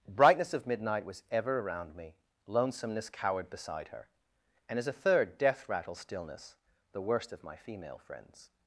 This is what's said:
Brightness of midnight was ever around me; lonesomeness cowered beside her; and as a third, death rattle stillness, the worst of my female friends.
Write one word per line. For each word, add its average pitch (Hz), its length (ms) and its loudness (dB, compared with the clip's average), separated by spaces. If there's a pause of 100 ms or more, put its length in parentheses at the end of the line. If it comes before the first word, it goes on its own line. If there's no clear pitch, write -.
Brightness 156 460 8
of 131 140 -4
midnight 107 380 -2
was 92 260 -12
ever 120 280 0
around 87 360 -6
me; 82 200 -14 (300)
lonesomeness 113 640 0
cowered 95 420 -4
beside 78 380 -10
her; 55 200 -14 (600)
and 117 100 -4
as 120 100 -2
a 135 40 -4
third, 147 460 2
death 135 300 2
rattle 90 260 -4
stillness, 85 640 -10 (360)
the 98 100 -6
worst 113 300 -2
of - 120 -14
my 78 120 -12
female 87 420 -12
friends. - 520 -18 (160)